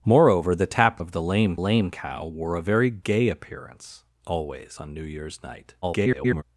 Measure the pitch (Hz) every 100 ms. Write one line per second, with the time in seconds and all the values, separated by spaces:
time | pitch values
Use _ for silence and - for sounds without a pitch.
0 | 110 127 156 92 85 87 95 - 117 -
1 | 85 85 82 101 107 85 95 113 92 -
2 | 73 65 78 80 82 85 85 107 123 104
3 | - 107 120 - - - - - - -
4 | _ _ - 85 73 65 - - 78 76
5 | 78 76 76 - - - - _ 90 92
6 | 107 127 123 123 -